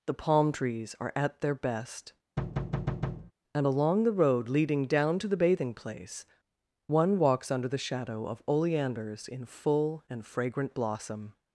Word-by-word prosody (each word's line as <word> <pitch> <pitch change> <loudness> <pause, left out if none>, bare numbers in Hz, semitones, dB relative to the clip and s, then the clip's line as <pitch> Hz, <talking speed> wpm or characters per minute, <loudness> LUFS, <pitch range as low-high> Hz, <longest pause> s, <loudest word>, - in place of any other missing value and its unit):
The 150 - 0
palm 150 +1 +4
trees 115 -6 -4
are - - -5
at 145 +1 -1
their 145 -2 +1
best, 125 -3 -6 1.4
and 145 -1 +1
along 150 +9 +4
the 235 - +4
road 135 - +3
leading 145 0 +2
down 150 +5 +3
to 215 - -4
the 200 -1 +1
bathing 170 -8 +3
place 110 -1 -11 0.7
one 165 +6 +5
walks 135 -6 +3
under 130 -1 -1
the 140 - -2
shadow 120 -5 -5
of 115 +2 -8
oleanders 135 -9 -1
in 125 0 -10
full 150 +5 0
and 115 -4 -9
fragrant 125 +4 -3
blossom. 105 -2 -5
140 Hz, 150 wpm, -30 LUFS, 120-155 Hz, 1.4 s, one